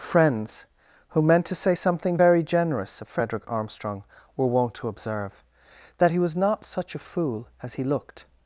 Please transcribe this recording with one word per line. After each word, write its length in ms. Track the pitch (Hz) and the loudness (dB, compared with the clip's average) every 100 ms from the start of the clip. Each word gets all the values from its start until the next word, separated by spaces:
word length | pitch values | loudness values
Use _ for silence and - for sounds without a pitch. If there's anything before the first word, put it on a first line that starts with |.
Friends 640 | - 170 160 113 107 - - _ _ _ _ | 2 4 4 2 -4 -8 -10 _ _ _ _
who 120 | 160 | 0
meant 240 | 156 170 | 4 4
to 100 | 170 | 2
say 180 | 180 196 | 0 0
something 460 | 175 190 175 185 | 2 0 0 -2
very 260 | 175 175 175 | 4 6 6
generous 600 | 156 170 170 127 95 - | 2 0 0 -2 -4 -8
of 80 | 110 | -6
Frederick 340 | - 117 110 - | -4 -2 -4 -4
Armstrong 560 | 113 107 - 107 98 - - _ - | -6 -4 -6 -6 -8 -12 -20 _ -2
were 100 | 127 | 0
wont 280 | 123 120 | 2 0
to 120 | - 117 | -2 -6
observe, 560 | 101 110 107 101 - _ _ _ - - _ | -6 -6 -4 -6 -12 _ _ _ -20 -20 _
that 140 | 175 | 2
he 60 | 175 | 4
was 180 | 175 160 | 0 0
not 280 | 196 214 | -2 -2
such 300 | - - - | -6 -8 -8
a 40 | 151 | -12
fool 500 | - - 156 110 120 _ | -8 -4 -4 -4 -10 _
as 140 | 127 | -10
he 80 | - | -6
looked. 440 | 131 143 - - - _ | -2 -4 -4 -18 -20 _